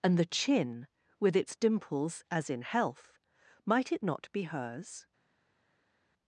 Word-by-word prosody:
And 180 -2 +6
the 170 - +5
chin, 140 - +1 0.3
with 200 -2 +4
its 190 - +2
dimples, 165 -9 0
as 160 -4 -1
in 125 -4 -4
health, 235 - -2 0.5
might 240 +8 +3
it 340 - -1
not - - -3
be 205 -2 -3
hers? 155 - -8
175 Hz, 135 wpm, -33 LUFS, 145-220 Hz, 0.5 s, And